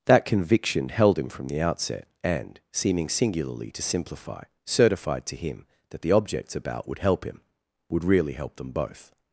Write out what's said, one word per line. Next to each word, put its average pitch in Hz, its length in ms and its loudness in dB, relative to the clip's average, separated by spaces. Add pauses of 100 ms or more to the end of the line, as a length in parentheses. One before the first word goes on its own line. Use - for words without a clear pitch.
That 127 200 6
conviction 87 640 0
held 104 300 4
him 64 100 -6
from 65 180 -10
the 71 140 -2
outset, 71 460 -2 (160)
and, 64 360 -4 (120)
seeming 87 380 0
singularly 69 640 -2
to - 100 -10
simplify, 85 600 -6 (220)
certified 90 600 2
to - 100 -8
him 69 320 -8 (220)
that - 140 -14
the 82 100 2
objects 104 420 0
about 60 320 -6
would 65 120 -8
help 95 260 2
him, - 160 -10 (480)
would 82 160 0
really 87 280 4
help 65 240 -10
them 65 140 -10
both. - 400 -6 (220)